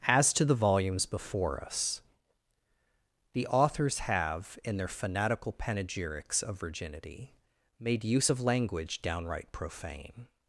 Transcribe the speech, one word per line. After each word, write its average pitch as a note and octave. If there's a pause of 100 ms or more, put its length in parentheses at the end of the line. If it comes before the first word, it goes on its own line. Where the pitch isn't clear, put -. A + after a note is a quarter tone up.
As C3+
to D#3
the C#3+
volumes F#2+
before F2+
us, - (1300)
the B2
authors C#3+
have, E2+
in G#2+
their F#2
fanatical G#2
panegyrics F2+
of G2+
virginity, E2 (460)
made A#2
use B2
of B2+
language A#2+
downright E2+
profane.' D2+ (180)